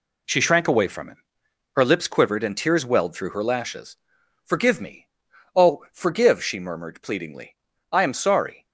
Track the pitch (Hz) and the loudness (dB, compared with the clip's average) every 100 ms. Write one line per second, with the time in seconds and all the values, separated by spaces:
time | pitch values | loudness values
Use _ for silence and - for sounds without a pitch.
0 | _ _ - 139 - 170 165 120 95 - | _ _ -6 -2 2 2 2 0 0 -6
1 | - - _ _ _ _ _ - 127 175 | -16 -20 _ _ _ _ _ 0 2 2
2 | - - 117 104 107 101 156 170 127 117 | 2 0 2 0 -4 -4 -2 -2 2 0
3 | 87 80 92 98 110 123 117 - - - | 0 -6 -8 -4 -4 -4 -6 -12 -16 -20
4 | _ _ _ _ _ 170 247 208 82 - | _ _ _ _ _ 0 0 0 -10 -16
5 | _ _ _ _ _ 185 175 147 - - | _ _ _ _ _ 4 4 4 -12 -6
6 | 185 175 233 107 - 101 90 82 82 80 | -4 4 4 4 -2 -8 -8 -8 -10 -14
7 | - 101 80 69 - _ _ _ _ 180 | -8 -8 -8 -14 -20 _ _ _ _ 0
8 | 175 - 196 190 87 - _ | 0 -2 0 0 -2 -10 _